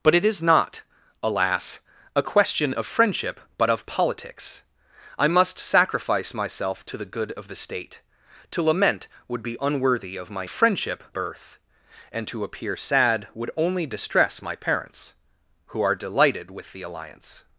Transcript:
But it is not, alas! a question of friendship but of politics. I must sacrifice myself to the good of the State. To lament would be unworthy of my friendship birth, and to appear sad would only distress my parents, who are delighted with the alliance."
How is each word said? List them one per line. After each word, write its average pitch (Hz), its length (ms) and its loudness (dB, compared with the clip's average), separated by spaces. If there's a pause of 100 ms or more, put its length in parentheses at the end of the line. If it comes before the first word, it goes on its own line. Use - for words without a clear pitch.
But 156 120 6
it 175 100 2
is 202 160 0
not, 160 400 4 (400)
alas! 92 580 0 (340)
a 139 100 2
question 156 500 2
of 110 120 -4
friendship 190 540 0 (180)
but 113 120 4
of 113 160 0
politics. - 760 -4 (540)
I 147 120 4
must 180 280 4
sacrifice 117 760 2
myself 98 540 -4
to - 100 -8
the 104 80 -6
good 107 280 -6
of 101 140 -10
the 98 80 -12
State. - 460 -8 (500)
To 175 120 -2
lament 156 440 2 (220)
would 117 140 -4
be 117 180 -4
unworthy 127 560 0
of 90 120 -8
my 95 200 -6
friendship 196 600 2
birth, - 480 -6 (540)
and 110 160 -4
to 107 160 -4
appear 98 340 -4
sad 120 560 2
would 117 240 -6
only 175 280 0
distress - 560 0
my 87 140 -6
parents, - 580 -4 (520)
who 110 160 -4
are 98 140 4
delighted 98 540 2
with 95 220 -12
the 95 120 -10
alliance." 82 600 -12 (140)